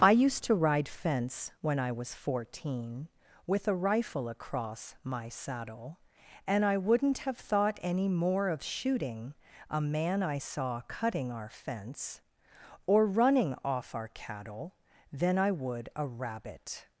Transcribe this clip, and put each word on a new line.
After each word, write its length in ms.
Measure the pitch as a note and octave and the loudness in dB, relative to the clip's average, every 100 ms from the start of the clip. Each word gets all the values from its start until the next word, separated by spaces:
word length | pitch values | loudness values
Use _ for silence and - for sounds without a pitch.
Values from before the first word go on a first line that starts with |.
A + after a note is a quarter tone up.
I 60 | G3 | 10
used 300 | A#3 C4+ - | 8 6 2
to 100 | - | 2
ride 340 | G3+ D#3 D3 C#3+ | 4 6 4 0
fence 600 | - E3+ C3+ B2 - - - | -2 0 0 0 -6 -14 -4
when 160 | D#3 C#3+ | 0 0
I 140 | B2+ | 0
was 240 | A#2 B2 | -2 -6
fourteen, 920 | - - B2+ A2+ - D3 B2+ A#2 A#2 D#3+ _ _ - | -6 -2 -2 -4 -8 -4 -4 -4 -8 -10 _ _ -14
with 220 | - G3 - | -2 0 0
a 80 | |
rifle 540 | F#3 F#3+ A3 A3+ D3 A#2 | 0 2 0 0 -4 -4
across 680 | A#2 - C3+ A2+ A2 - - | -6 -6 -4 -4 -8 -14 -12
my 260 | C3 B2 A#2 | -8 -6 -8
saddle, 720 | - - B2 A2+ A2 B2 E3+ _ _ - - - | -10 -8 -6 -8 -10 -12 -14 _ _ -20 -12 0
and 180 | G3+ | 2
I 100 | G#3 | 4
wouldn't 440 | G3 F#3+ A#3+ C#4 C4+ | 2 4 4 4 0
have 180 | C4+ A#3+ | -4 -6
thought 420 | - G#3 G#3 G#3 | 0 2 2 0
any 260 | F3 F3+ G3 | -2 0 2
more 400 | F3 F3 F#3+ G3 | 2 2 2 0
of 140 | D#3 | -2
shooting 720 | - - C4 C4 C#3 A2+ A#2+ - - - - | -4 -4 0 0 -2 -4 -10 -12 -20 -20 -4
a 100 | D3+ | -2
man 440 | D3 D#3 E3 G3 | 0 0 0 0
I 160 | F3+ C#3+ | 0 -2
saw 420 | - - C3 A#2+ - | -4 -4 -2 -2 -6
cutting 440 | - A3+ E3+ B2+ | -2 0 0 -4
our 180 | A#2 A2 | -4 -8
fence 720 | - - A2+ G2+ C#3 - - _ _ _ - - - - | -10 -8 -6 -8 -8 -10 -12 _ _ _ -20 -20 -8 4
or 180 | G#3+ | 6
running 480 | G#3+ G3 B3 C#4 E3 B2+ | 6 6 6 6 4 0
off 300 | C#3 B2+ - | -2 -2 -4
our 140 | A#2+ A2 | -8 -8
cattle 680 | - - G#2 G#2 G#2 E3 _ _ _ _ | -10 -10 -8 -8 -8 -10 _ _ _ _
than 240 | C3+ F3 F#3 | 0 2 4
I 140 | G3 | 2
would 380 | F3 C3 A#2+ A#2 | 2 -2 -4 -6
a 120 | - C#3+ | -4 -4
rabbit." 800 | A#2 B2 A2 A2 E2+ - - - _ | -4 -6 -6 -10 -12 -12 -14 -14 _